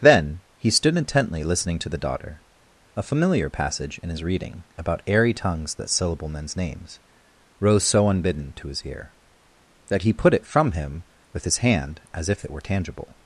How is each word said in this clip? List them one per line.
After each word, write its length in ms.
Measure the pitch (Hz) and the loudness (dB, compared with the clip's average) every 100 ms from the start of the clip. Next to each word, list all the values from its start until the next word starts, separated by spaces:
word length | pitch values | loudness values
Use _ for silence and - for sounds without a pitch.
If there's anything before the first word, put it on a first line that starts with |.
Then, 400 | 139 123 73 85 _ _ | 10 8 4 -8 _ _
he 120 | 117 | 0
stood 280 | - - 170 | 4 2 2
intently 460 | 143 143 123 82 | 2 2 2 -2
listening 360 | 78 87 87 82 | 0 0 0 -4
to 100 | - | -4
the 80 | 73 | -4
daughter. 440 | 73 65 - 78 _ _ _ _ _ | -4 -4 -8 -16 _ _ _ _ _
A 80 | - | -10
familiar 460 | - 147 180 151 76 | -2 0 2 2 0
passage 500 | - 71 - 71 - | -2 -4 -4 -8 -8
in 60 | 87 | -8
his 140 | 80 | -6
reading, 400 | 82 92 - 90 - - | -2 -2 -4 -14 -16 -8
about 260 | 85 85 - | -4 -4 0
airy 260 | 104 117 | 2 4
tongues 420 | 110 95 80 76 | 2 -2 -2 -6
that 140 | - - | -8 -4
syllable 380 | - 90 80 78 | -2 0 -2 -6
men's 300 | 76 76 92 | -8 -8 -6
names, 420 | 87 - 87 - _ _ _ _ _ _ | -6 -6 -16 -20 _ _ _ _ _ _
rose 240 | 101 104 | 4 4
so 260 | - 107 104 | 4 4 4
unbidden 440 | 95 87 76 69 - | 4 0 -2 -8 -12
to 100 | 71 | -10
his 160 | 67 | -10
ear, 300 | 69 64 - _ _ _ _ _ _ _ - | -10 -12 -14 _ _ _ _ _ _ _ -4
that 140 | 98 | 0
he 100 | 101 | 2
put 220 | - 180 | 4 4
it 120 | - | 4
from 280 | - 147 151 | 2 0 2
him 300 | 85 71 78 - _ _ | 0 -6 -8 -14 _ _
with 140 | 87 | -8
his 120 | 87 - | -4 0
hand, 440 | 123 95 69 80 - | 2 2 -2 -10 -12
as 140 | 85 82 | -8 -4
if 160 | 101 | -4
it 80 | - | -4
were 100 | 76 | -10
tangible. 540 | - 98 85 - - - | -4 -2 -2 -10 -16 -18